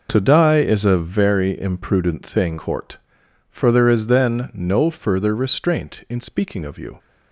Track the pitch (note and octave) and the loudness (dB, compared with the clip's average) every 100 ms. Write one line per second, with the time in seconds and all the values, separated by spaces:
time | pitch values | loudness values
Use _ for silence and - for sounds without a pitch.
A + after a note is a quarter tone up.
0 | - G#2+ G2+ D#3 D#3+ D#3 B2+ G#2 G2+ F#2 | 0 0 4 4 4 2 2 2 2 2
1 | E2 G#2 G2+ G2+ F#2+ - F#2+ F2+ - G2 | 0 0 2 2 0 -2 -4 -6 0 0
2 | F2 D#2 - A2 F2 D#2+ - C#2+ - - | 0 -4 -4 -2 -2 -4 -6 -6 -8 -20
3 | _ _ _ _ _ - B2 A#2+ A#2+ A#2 | _ _ _ _ _ -2 2 4 4 2
4 | A2 B2 B2 A#2 B2 G#2 F2+ G2+ D#3+ - | 2 2 2 -2 -6 -6 -2 0 0 -2
5 | - F#2+ G#2 A2 C3 - F3 D3 - - | -2 0 0 -2 -4 -2 -2 -2 -4 -16
6 | - B2 - - G3 - D2 F2+ A#1+ - | -8 -8 -6 -4 -4 -6 -8 -10 -14 -14
7 | _ _ _ | _ _ _